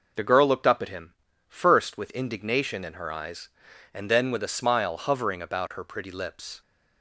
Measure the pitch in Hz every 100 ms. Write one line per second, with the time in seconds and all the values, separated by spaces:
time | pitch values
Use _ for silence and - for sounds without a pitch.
0 | _ - 107 127 143 131 135 120 98 92
1 | 82 _ _ _ _ - 180 131 - -
2 | 101 123 131 107 104 127 139 104 87 85
3 | 82 78 80 85 - _ - - - -
4 | 101 117 131 117 98 - 120 120 98 82
5 | - 135 110 90 85 92 90 - 85 110
6 | 98 90 90 - - - _ _ _ _